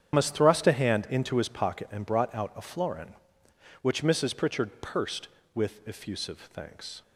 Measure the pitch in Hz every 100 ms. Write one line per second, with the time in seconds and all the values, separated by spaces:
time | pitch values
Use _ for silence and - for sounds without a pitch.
0 | _ 147 - - 151 165 175 127 127 107
1 | 101 131 131 123 110 - 95 85 - 104
2 | 101 113 123 113 101 - - 165 175 80
3 | 82 - _ _ _ _ - - 131 -
4 | 151 160 131 - 156 - 107 - - -
5 | 107 - - _ _ 117 104 - - -
6 | - 92 - 82 - - 78 - - -
7 | _